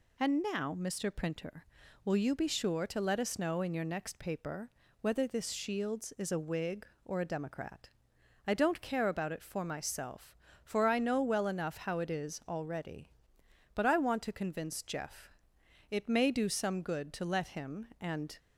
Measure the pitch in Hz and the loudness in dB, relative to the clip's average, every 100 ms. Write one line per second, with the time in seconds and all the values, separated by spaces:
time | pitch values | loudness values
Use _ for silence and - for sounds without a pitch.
0 | _ _ 277 285 403 302 139 180 185 - | _ _ 4 4 2 0 -2 0 -2 0
1 | 202 - 170 156 - 165 - - - - | -2 0 -2 -2 -8 -12 -20 -20 -20 -6
2 | - 202 226 277 320 - 202 160 190 220 | 2 4 4 2 0 2 2 2 0 0
3 | 196 208 240 - 170 170 185 165 165 180 | 2 2 0 -2 0 0 0 0 -2 -4
4 | - - 180 156 147 165 233 _ _ _ | -6 -8 -4 -4 -4 -6 -10 _ _ _
5 | 208 226 262 233 - - - 202 208 220 | 0 2 2 0 -2 -6 -4 -2 -2 -4
6 | - - 190 170 156 165 165 208 - _ | -6 -6 -2 -2 0 -2 -2 -4 -10 _
7 | - 185 175 156 139 - 131 - - _ | -4 -2 0 -2 -4 -8 -10 -10 -20 _
8 | _ _ _ _ - 202 339 330 - 262 | _ _ _ _ -2 4 4 2 -2 2
9 | 214 175 156 160 - 202 170 151 - - | 2 2 -2 -4 -6 -4 -4 -4 -4 -4
10 | 127 - - - - - - 220 220 233 | -6 -10 -18 -20 -20 -20 -2 4 4 4
11 | 240 262 262 214 202 185 160 - - 175 | 4 2 4 2 2 0 -4 -4 -2 -2
12 | 165 160 151 - - 165 156 135 - - | 0 -2 -4 -8 -6 -6 -2 -4 -6 -12
13 | - - _ _ _ - _ - 226 330 | -16 -20 _ _ _ -20 _ 2 4 6
14 | 254 226 - - 190 160 160 - - 147 | 4 2 -2 -4 -4 -2 -4 -6 -6 -6
15 | - - - - _ _ _ - - 208 | -6 -12 -20 -20 _ _ _ -20 -4 -4
16 | 220 226 269 247 208 - 202 185 170 156 | 2 4 6 4 2 2 0 0 -2 -2
17 | 143 - 175 185 175 - 135 165 226 - | -4 -4 0 0 0 -6 -6 -8 -10 -8
18 | 175 156 151 - _ | -4 -4 -4 -8 _